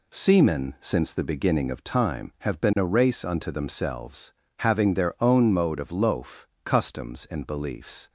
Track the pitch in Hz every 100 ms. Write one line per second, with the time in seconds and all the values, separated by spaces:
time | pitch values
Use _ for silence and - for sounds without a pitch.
0 | _ - - 196 120 76 67 - - 92
1 | 78 - 73 73 92 80 65 65 - 123
2 | 107 62 50 _ 107 85 110 101 90 107
3 | 131 - 90 85 - 73 71 - 80 62
4 | 60 - - _ _ - 117 104 104 90
5 | 87 - 120 127 117 92 85 73 69 90
6 | 113 67 64 - _ _ - 123 - -
7 | 60 60 - 80 67 73 73 57 - -
8 | -